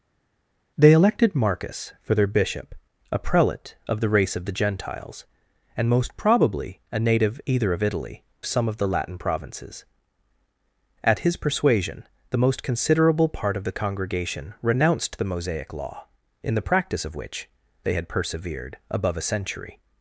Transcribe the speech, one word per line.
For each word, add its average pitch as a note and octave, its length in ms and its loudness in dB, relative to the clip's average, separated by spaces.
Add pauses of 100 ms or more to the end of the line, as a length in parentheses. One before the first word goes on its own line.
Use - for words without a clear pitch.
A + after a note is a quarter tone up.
(760)
They D3+ 160 10
elected F#3+ 440 6
Marcus - 560 -2 (100)
for G#2+ 140 0
their G#2 100 4
bishop, G2+ 480 -2 (380)
a - 80 -2
prelate - 560 2 (120)
of A2 120 -2
the A2 100 0
race G2+ 240 4
of F2+ 120 -6
the G2 60 -4
Gentiles, - 720 -6 (520)
and A#2 120 0
most A#2+ 280 2
probably E3 640 2 (100)
a A2+ 80 -4
native A2+ 480 2
either B2 260 0
of F#2 120 0
Italy D#2+ 400 -4 (220)
some A#2 220 0
of A2 100 -4
the G2+ 100 0
Latin F2+ 320 -2
provinces. - 680 -6 (1160)
At A2+ 160 2
his E3+ 160 0
persuasion, B2+ 680 0 (260)
the A#2+ 100 0
most C3 220 0
considerable D#3+ 640 2
part G2+ 280 -2
of G2 80 -6
the F#2+ 80 -4
congregation F#2 920 -4
renounced B2+ 580 0
the G#2 40 -2
Mosaic F2 480 -6
law, - 360 -10 (340)
in A2+ 140 -2
the G#2+ 60 0
practice - 440 -2
of D2+ 100 -10
which - 320 -10 (360)
they F#2 100 0
had E2+ 140 -4
persevered D#2+ 680 -6 (120)
above F#2 260 0
a E2 60 -4
century. - 600 -6 (180)